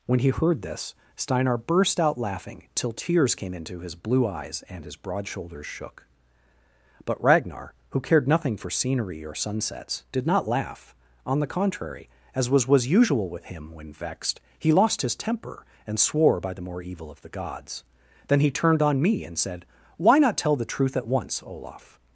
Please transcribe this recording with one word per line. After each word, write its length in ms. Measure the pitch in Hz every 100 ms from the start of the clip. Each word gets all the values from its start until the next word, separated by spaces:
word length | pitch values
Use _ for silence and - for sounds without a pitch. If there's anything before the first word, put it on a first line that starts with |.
When 140 | - 127
he 100 | 131
heard 320 | 123 165 139
this, 320 | 92 76 - - _
Steinar 420 | - - 127 131 120
burst 420 | 110 170 190 -
out 180 | 156 123
laughing 500 | 110 92 - - -
till 180 | - 120
tears 440 | 110 - 170 131
came 180 | - 95
into 260 | 90 80 90
his 160 | 87
blue 300 | 85 107 131
eyes 380 | 113 82 73 - -
and 140 | 92
his 120 | 82
broad 320 | - 95 95 101
shoulders 400 | 101 85 78 73
shook. 400 | - 67 - _ _ _ _ _ _ _ _ _ _
But 160 | - 113
Ragnar, 520 | 123 165 101 65 - _ _
who 100 | 139
cared 280 | - 160 131
nothing 300 | 160 131 107
for 120 | 90
scenery 540 | - 131 131 98 80
or 120 | 78
sunsets, 680 | 76 104 104 - - - - _
did 140 | 131
not 220 | 131 190 104
laugh. 480 | 127 85 - - _ _ _
On 140 | 123 143
the 80 | 143
contrary, 600 | 175 196 - 80 67 - _ _
as 160 | 131 120
was 180 | 135 120
was 200 | 139 120
usual 420 | 190 247 127 92
with 160 | 82
him 280 | - 85 78
when 200 | 80 78
vexed, 460 | - 82 80 - - _ _
he 160 | 156
lost 280 | 160 214 -
his 140 | 127
temper 500 | - - 233 - - - _
and 140 | - 107
swore 400 | - 151 156 92
by 140 | 92
the 80 | 90
more 200 | 90 90
evil 300 | 90 82 78
of 100 | 76
the 80 | -
gods. 540 | 98 85 69 - - _ _ _ _ -
Then 120 | 139
he 120 | 147
turned 300 | - 165 160
on 200 | 147 139
me 220 | 170 226
and 140 | 78 85
said: 280 | - 90 - _ _ -
"Why 200 | 180 294
not 200 | 277 -
tell 180 | 156
the 100 | 143
truth 320 | 113 - 135 131
at 100 | 110
once, 360 | 127 - -
Olaf? 560 | - 82 64 - - _ _